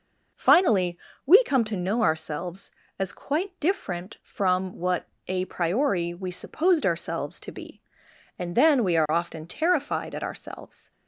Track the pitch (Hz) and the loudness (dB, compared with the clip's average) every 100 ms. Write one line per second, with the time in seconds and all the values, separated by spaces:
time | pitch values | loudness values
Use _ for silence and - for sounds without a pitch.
0 | _ _ _ _ - 320 381 202 180 170 | _ _ _ _ 4 4 6 2 0 -6
1 | - - - 381 - 269 220 190 175 240 | -20 -16 6 6 6 2 2 0 0 2
2 | 185 160 - 156 180 185 - _ _ - | 2 0 -4 -4 -6 -8 -12 _ _ -6
3 | 190 - - 302 403 _ 302 392 - 175 | -6 -6 -2 -2 -2 _ -2 -2 -4 -6
4 | 185 - _ - 190 185 190 170 180 180 | -8 -16 _ -2 2 2 -2 -4 -2 -2
5 | - _ - 190 185 - 165 208 294 185 | -4 _ -6 -4 -4 -2 -2 0 0 0
6 | 170 175 185 175 - - 359 330 190 165 | -4 -4 -6 -6 -10 0 2 4 2 -2
7 | - 165 143 - - - - - _ _ | -2 -4 -4 -6 -8 -8 -10 -14 _ _
8 | _ _ _ - 180 175 320 269 196 165 | _ _ _ -6 -2 4 4 4 2 2
9 | 156 165 170 165 165 - 330 330 - 160 | 2 0 -2 -10 -8 -2 2 0 0 -4
10 | 160 147 98 - - - - - - _ | -4 -6 -6 -6 -8 -10 -10 -12 -12 _